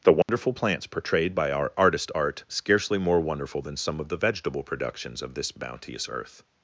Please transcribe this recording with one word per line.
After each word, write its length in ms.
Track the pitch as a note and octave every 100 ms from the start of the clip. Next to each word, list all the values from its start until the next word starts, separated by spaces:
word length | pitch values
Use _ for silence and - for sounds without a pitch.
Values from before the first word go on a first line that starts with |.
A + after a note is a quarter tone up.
THE 100 | -
wonderful 400 | D#2 - B2 -
plants 340 | B2 A2 E2+ -
portrayed 500 | F2 - E2+ E2+
by 160 | F#2+ D2
our 220 | C#2 C#2+ -
artist 360 | F#2+ D2+ -
art 300 | E2 D2 - -
scarcely 500 | - - G#2 - G2+
more 220 | F2+ F2
wonderful 400 | D#2 D2 C#2 C#2+
than 160 | C#2+ C#2+
some 240 | - D#2
of 80 | D2+
the 80 | E2+
vegetable 480 | G#2+ G2+ D#2 C#2
productions 580 | - C2+ B1 - C2+ A#1+
of 120 | C2+
this 180 | B1+ C2+
bounteous 560 | - B1 A#1+ - A#1+ -
earth. 360 | B1+ - - _ _